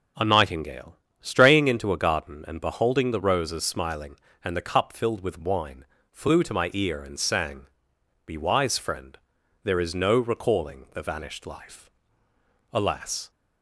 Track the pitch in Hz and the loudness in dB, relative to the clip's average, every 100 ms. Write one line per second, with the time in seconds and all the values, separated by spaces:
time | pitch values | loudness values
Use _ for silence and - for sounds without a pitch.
0 | _ - 107 107 101 82 73 64 76 - | _ -4 4 6 6 0 -8 -12 -16 -20
1 | _ _ - - 131 156 143 117 104 85 | _ _ -4 8 8 8 6 0 -2 2
2 | 87 78 - 73 78 82 82 - 117 135 | 2 2 -4 -16 -12 -6 -6 0 2 2
3 | 127 110 95 90 80 80 - 101 82 78 | 0 0 2 2 0 -4 -4 -4 -4 -4
4 | 73 71 _ _ 92 87 - 127 - - | -10 -16 _ _ -6 -6 0 0 -2 -4
5 | 117 107 92 85 85 95 73 65 - _ | -4 -4 -8 -8 -4 -4 -4 -14 -20 _
6 | _ - 139 165 170 98 87 98 92 73 | _ -6 2 2 2 -2 -2 -2 -2 -4
7 | 69 71 - 104 78 69 67 _ _ _ | -10 -6 -2 -2 -2 -8 -20 _ _ _
8 | _ _ - 78 82 120 135 - - 71 | _ _ -12 -4 0 2 2 -2 -4 -8
9 | 65 - _ _ _ _ 104 90 85 90 | -10 -20 _ _ _ _ -2 0 0 0
10 | 92 120 117 117 - 101 73 67 - - | 2 2 2 -2 0 0 -2 -12 -12 -8
11 | 80 78 71 - - 78 - - - _ | -6 -8 -10 -12 -14 -14 -16 -20 -20 _
12 | _ _ _ _ _ _ _ 113 98 71 | _ _ _ _ _ _ _ 0 0 -2
13 | - - - _ _ _ | -6 -10 -10 _ _ _